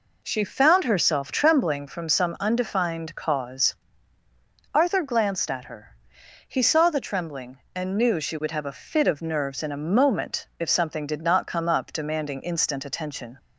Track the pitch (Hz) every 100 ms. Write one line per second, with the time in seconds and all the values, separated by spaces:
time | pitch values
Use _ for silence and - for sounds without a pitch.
0 | _ _ - 220 202 - 285 370 294 190
1 | - 147 139 - 302 311 180 143 143 -
2 | 160 - 175 175 208 233 233 196 175 165
3 | 160 - - 143 123 131 - - _ _
4 | _ _ _ _ _ _ _ 294 339 381
5 | 285 233 208 190 - 131 120 110 - -
6 | _ - - - _ - - 311 339 311
7 | - 196 165 139 123 131 _ 185 185 196
8 | 240 170 - 156 151 156 147 - - 302
9 | 233 147 160 156 139 135 151 143 156 214
10 | 285 180 - - - _ 165 - 160 156
11 | 147 151 165 180 - 170 165 147 - -
12 | 151 156 147 135 - 170 - 139 139 -
13 | 151 - 117 131 _